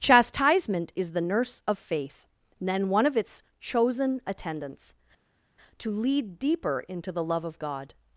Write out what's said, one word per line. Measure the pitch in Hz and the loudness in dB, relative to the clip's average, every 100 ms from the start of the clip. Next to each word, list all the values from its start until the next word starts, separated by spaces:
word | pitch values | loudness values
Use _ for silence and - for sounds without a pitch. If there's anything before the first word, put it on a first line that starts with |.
Chastisement | - 247 226 - 277 359 - 185 170 | 8 8 8 2 4 4 2 -2 -2
is | - 175 | -4 -4
the | 170 | -2
nurse | 170 208 247 - - | 0 0 -2 -4 -4
of | 208 | -4
faith; | - 160 139 - _ _ _ _ | -4 -6 -6 -12 _ _ _ _
then | 185 190 196 | -4 -2 0
one | 196 | 2
of | 277 | 2
its | 262 196 - _ _ | 0 -2 -6 _ _
chosen | - 240 240 247 269 262 | -4 0 2 2 -2 -2
attendants, | - 196 175 156 143 - - - _ _ _ _ _ _ - _ | -6 -6 -6 -6 -8 -10 -12 -12 _ _ _ _ _ _ -20 _
to | 220 | -6
lead | 208 247 277 214 170 | -2 0 0 -2 -4
deeper | 277 330 160 135 | 0 0 0 -2
into | - 185 175 | -4 -8 -6
the | 170 | -4
Love | 165 165 | -2 -2
of | 165 156 | -2 -8
God. | 151 139 139 - _ | -6 -6 -10 -20 _